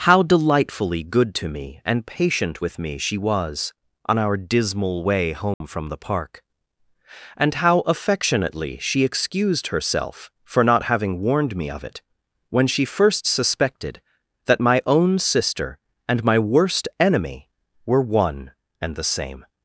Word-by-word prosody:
How 180 +2 +7
delightfully 145 - +1
good 110 +4 0
to 85 - -3
me 70 -1 -11
and 115 0 -1
patient 165 - -2
with 85 -1 -6
me 75 -4 -7
she 105 +9 -2
was, 95 -8 -2 0.3
on 110 - +1
our 105 -2 0
dismal 95 -3 -1
way 95 -5 0
home 100 -2 -6
from 75 +1 -8
the 75 - -8
park! - - -7 0.9
And 145 +1 +1
how 175 +2 +4
affectionately 90 - -1
she 135 - 0
excused 185 +5 0
herself - - -3
for 125 - +2
not 120 0 +4
having 105 -6 -1
warned 130 +1 0
me 80 -4 -5
of 75 +1 -11
it, - - -13 0.5
when 125 +3 +3
she 135 +1 +1
first 205 +7 +2
suspected - - +1 0.5
that - - +3
my 125 +1 +4
own 175 +7 +3
sister 185 - +1 0.3
and 120 -1 0
my 115 -1 +4
worst 150 - +2
enemy - - 0 0.4
were 130 +4 +3
one 90 - -1 0.3
and 80 -2 -6
the - - +1
same! 65 -1 -3
110 Hz, 150 wpm, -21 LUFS, 85-140 Hz, 0.9 s, How